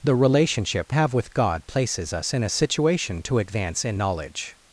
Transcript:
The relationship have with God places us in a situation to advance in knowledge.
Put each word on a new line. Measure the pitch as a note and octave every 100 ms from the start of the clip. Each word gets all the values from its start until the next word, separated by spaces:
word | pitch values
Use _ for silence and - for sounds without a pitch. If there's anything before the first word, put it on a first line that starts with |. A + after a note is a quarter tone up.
The | C#3+
relationship | B2+ C3 C#3 D#3+ - G2 F#2 E2
have | C#3+ D3+
with | B2+ -
God | - G#2+ D#2+ -
places | C3 B2+ - E2
us | F2 -
in | C3
a | G#2+
situation | - D#3 - D#3 F3 - F2
to | - B2
advance | G2 A2 F2+ E2 A#2
in | G2+
knowledge. | G2 E2+ C#2+ - - - _